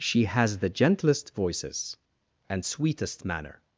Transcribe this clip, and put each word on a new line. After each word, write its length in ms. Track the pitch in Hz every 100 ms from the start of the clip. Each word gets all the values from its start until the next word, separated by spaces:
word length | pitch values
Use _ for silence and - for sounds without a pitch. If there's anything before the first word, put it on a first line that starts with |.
She 240 | - 117
has 320 | 107 117 113 98
the 120 | 95
gentlest 680 | - 139 190 156 143 -
voices 600 | - 90 85 71 69 - - _ _ _ _ _
and 160 | 98
sweetest 640 | - - 156 151 95 -
manner. 360 | 95 82 73 - _